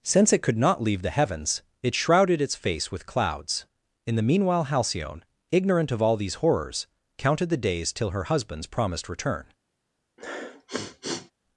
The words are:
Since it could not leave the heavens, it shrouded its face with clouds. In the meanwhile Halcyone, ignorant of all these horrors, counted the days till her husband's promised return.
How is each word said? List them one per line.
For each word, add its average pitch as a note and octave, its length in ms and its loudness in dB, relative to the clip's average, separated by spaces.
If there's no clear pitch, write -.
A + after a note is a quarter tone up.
Since G#3 300 6
it G3 80 2
could A#2 160 2
not C#3+ 240 2
leave G#2 220 0
the F#2 80 -2
heavens, E2+ 500 -2
it B2 100 0
shrouded F3 480 4
its C3+ 140 -2
face - 360 -4
with - 140 -8
clouds. D#2+ 600 -4
In A2+ 80 -2
the A2 80 2
meanwhile F3 420 2
Halcyone, F#2+ 580 -2
ignorant F3 400 2
of A2 100 0
all A2 160 4
these G2+ 180 -4
horrors, F2 520 0
counted D#3 300 0
the E3 80 0
days F2 360 -2
till G#2+ 160 -2
her F#2 160 -4
husband's F2+ 440 -4
promised F#2 420 -4
return. - 400 -6